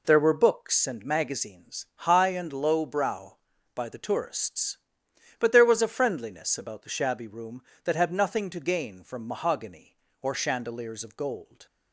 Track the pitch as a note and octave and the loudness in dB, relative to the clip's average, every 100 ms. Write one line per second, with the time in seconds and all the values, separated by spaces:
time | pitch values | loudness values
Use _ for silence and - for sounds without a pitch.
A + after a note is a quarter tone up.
0 | - D3+ D#3 D3+ A3+ - - - C#3+ A#2 | 6 6 6 6 4 4 -4 -2 -2 -6
1 | A2 D#3 C#3+ C3+ A2 F2+ _ - - _ | -4 -2 -2 -6 -8 -12 _ -16 -16 _
2 | - F3+ F#3+ F3+ E3+ C#3 D3+ D#3+ D3 C#3+ | 4 4 4 0 -6 0 2 2 0 0
3 | C3+ F#2+ F#2+ _ _ _ _ - A#2+ A2+ | 0 -2 -12 _ _ _ _ -6 -6 -8
4 | - F#3 F2 - - - - - _ _ | -2 -2 -2 -6 -6 -6 -8 -8 _ _
5 | _ _ _ _ A3+ A#3+ A#3+ A3+ A3+ - | _ _ _ _ 6 8 8 6 2 2
6 | B3 D#3+ A2+ E2+ - - A2+ A2 - - | 0 0 -8 -10 -6 -6 -6 -12 -10 -2
7 | C3+ A#2 A2+ A2 A2+ B2+ _ _ - D#3 | -2 -2 -8 -10 -12 -12 _ _ -4 0
8 | F3 F3+ G3 A3 G3 F3+ C#3+ F3+ B2 F#2 | 2 2 0 0 -4 -4 -2 -2 -4 -12
9 | F2 B2 A2+ A#2+ E3+ C#3 G#2 E2+ _ _ | -12 -10 -8 -4 -2 -2 -4 -14 _ _
10 | _ _ C3 C3 D#3 B2+ A#2+ A#2 A2+ A2 | _ _ -4 -2 -2 -2 -4 -8 -8 -8
11 | A2 - C#3+ A2 - A#2 - _ _ | -12 -6 -6 -6 -12 _ -20 _ _